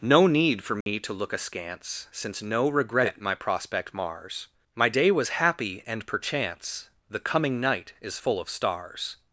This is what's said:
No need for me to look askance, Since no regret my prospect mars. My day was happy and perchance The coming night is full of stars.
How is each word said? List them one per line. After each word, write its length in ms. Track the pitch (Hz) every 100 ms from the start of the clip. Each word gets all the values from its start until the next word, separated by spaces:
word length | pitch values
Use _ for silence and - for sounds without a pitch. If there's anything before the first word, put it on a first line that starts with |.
No 220 | 120 151
need 380 | 190 151 165 104
for 120 | -
me 240 | 104 104 104
to 140 | -
look 180 | 98 101
askance, 760 | 101 - 92 85 90 - - -
Since 300 | - 110 98
no 260 | 107 113 143
regret 540 | 143 113 120 117 -
my 140 | 98
prospect 580 | 95 - 92 - 95 -
mars. 540 | 98 87 82 90 - - _ _
My 160 | - 117
day 220 | 120 180
was 260 | 180 120 -
happy 460 | 170 165 107 92
and 220 | - 113 -
perchance 800 | 104 - 147 101 85 - - - _ _
The 120 | 107
coming 420 | - 160 151 123
night 320 | 131 101 - -
is 160 | 104
full 240 | - 131 98
of 100 | 82
stars. 680 | - 107 87 87 - - - _